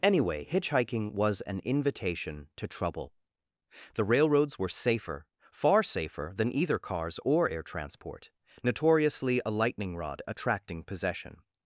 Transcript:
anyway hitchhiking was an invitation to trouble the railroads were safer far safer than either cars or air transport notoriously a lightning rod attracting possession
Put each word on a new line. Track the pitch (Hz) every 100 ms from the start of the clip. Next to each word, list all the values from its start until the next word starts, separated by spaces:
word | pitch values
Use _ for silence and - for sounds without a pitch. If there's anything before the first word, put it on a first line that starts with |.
anyway | 202 185 92 76
hitchhiking | 73 180 - 143 120 117 104
was | 98 107 98
an | - 95
invitation | - 143 139 - 95 85 - 76 71
to | - -
trouble | - 87 80 69 _ _ _ _ _ _ - -
the | -
railroads | 101 123 156 143 147 -
were | 95
safer | - 123 117 - 71 - _ _
far | - 147 208
safer | - 92 80 - 76
than | 95 110
either | 135 170 113
cars | - 90 82 -
or | 120 160 147
air | 82
transport | - 82 73 - 80 - - _ _ -
notoriously | 123 117 156 160 151 - 131 123
a | 113
lightning | 107 117 - 98 85
rod | 76 69
attracting | - 107 123 101 - 82
possession | - 95 92 87 - - _ _